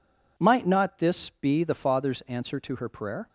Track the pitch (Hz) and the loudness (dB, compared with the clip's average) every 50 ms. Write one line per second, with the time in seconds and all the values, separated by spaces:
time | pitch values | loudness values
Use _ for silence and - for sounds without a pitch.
0 | _ _ _ _ _ _ _ _ 160 214 247 247 233 180 185 190 196 185 _ _ | _ _ _ _ _ _ _ _ 4 4 4 4 4 2 2 2 2 0 _ _
1 | 170 165 180 - - - _ _ - 139 143 156 170 160 156 - - 143 131 131 | 0 0 0 0 -8 -10 _ _ 0 0 2 2 0 -2 -2 -2 0 0 0 0
2 | 139 139 127 - - - 123 123 120 - - 135 - - 131 113 123 113 - - | 0 -2 -4 -4 -8 -8 -8 -6 -6 -6 -8 -8 -6 -8 -8 -6 -8 -10 -8 -8
3 | 110 101 110 165 233 _ | -8 -8 -6 -8 -10 _